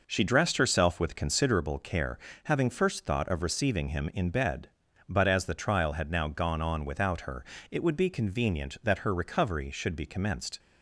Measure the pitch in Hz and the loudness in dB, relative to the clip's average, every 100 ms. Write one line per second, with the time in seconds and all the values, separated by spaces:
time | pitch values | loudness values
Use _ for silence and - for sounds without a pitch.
0 | - - 98 127 170 - 135 - 87 - | -4 0 4 4 4 2 4 6 4 4
1 | 82 - 76 - 139 98 76 69 - 90 | -4 -2 -2 2 2 2 0 -6 -4 -2
2 | 65 62 - - - 147 127 - 196 - | -2 -6 -14 -14 -2 0 0 2 0 0
3 | - 69 - 87 85 - 139 98 69 76 | -4 -2 0 -2 0 0 0 0 -2 -2
4 | 73 98 90 120 120 67 - _ _ _ | -2 -2 0 0 -2 -4 -10 _ _ _
5 | - 95 95 95 - 82 - 98 78 76 | -2 2 4 4 2 -4 0 2 2 0
6 | 73 85 76 76 85 80 80 80 71 71 | -2 -2 -2 -2 0 0 0 -2 -4 -2
7 | 98 85 - 64 - - - - 170 151 | 0 -2 -6 -10 -12 -18 -8 -2 -2 0
8 | 185 - 107 98 117 80 69 - 107 95 | -2 0 -2 2 0 0 -4 -4 0 0
9 | 110 90 - - 143 78 67 - - 80 | 0 -2 -2 0 0 -2 -4 -6 -6 -4
10 | 76 - 101 87 - - _ _ | -6 -4 -2 -2 -6 -12 _ _